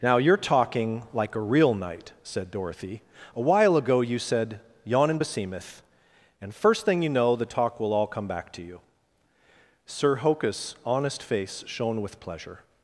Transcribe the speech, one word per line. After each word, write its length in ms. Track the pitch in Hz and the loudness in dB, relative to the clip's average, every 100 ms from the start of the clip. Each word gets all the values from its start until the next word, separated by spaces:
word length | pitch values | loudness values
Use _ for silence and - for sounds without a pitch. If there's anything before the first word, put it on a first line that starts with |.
"Now 160 | 123 123 | 4 4
you're 200 | 143 190 | 6 2
talking 640 | - 139 117 123 113 113 113 | 4 2 2 0 -2 -4 -6
like 220 | 117 107 | -4 -4
a 40 | 113 | -4
real 340 | 104 147 151 | 0 4 4
Knight," 380 | 101 90 85 - _ | 2 -6 -10 -16 _
said 260 | - 107 92 | -8 -8 -6
Dorothy. 540 | 101 90 85 92 107 _ - - | -6 -6 -8 -12 -12 _ -20 -14
"A 60 | 117 | -2
while 360 | 131 196 214 160 | 2 6 6 4
ago 240 | 123 127 | 4 2
you 160 | 120 120 | 2 -2
said, 420 | - 120 113 107 - _ | 0 -2 -2 -8 -18 _
'Yon' 260 | 107 123 151 | 0 2 2
and 80 | 160 | 2
'beseemeth,' 640 | 156 - 95 95 - - _ _ _ _ _ _ | -2 -4 -6 -8 -12 -20 _ _ _ _ _ _
and 160 | 98 - | -16 2
first 300 | 214 220 - | 2 4 0
thing 160 | 175 | 2
you 80 | 160 | 2
know 260 | 131 120 120 | 4 4 2
the 100 | 113 | 0
talk 340 | - 117 - | 0 -2 0
will 120 | 107 | 0
all 160 | 104 104 | 0 0
come 200 | - 101 | -4 -6
back 260 | 87 - | -8 -8
to 80 | - | -14
you." 180 | 85 87 _ _ _ _ _ _ _ _ _ _ - | -14 -16 _ _ _ _ _ _ _ _ _ _ -16
Sir 320 | - 143 131 | 0 0 2
Hokus' 580 | 156 151 117 95 - - 117 | 0 2 -2 -4 -12 -10 -4
honest 360 | 131 139 - | -2 -2 -6
face 420 | - 110 95 - - | -4 -4 -4 -10 -12
shone 340 | - 113 113 | -6 -4 -4
with 180 | 101 - | -6 -10
pleasure. 440 | - 82 87 90 _ _ | -12 -12 -14 -18 _ _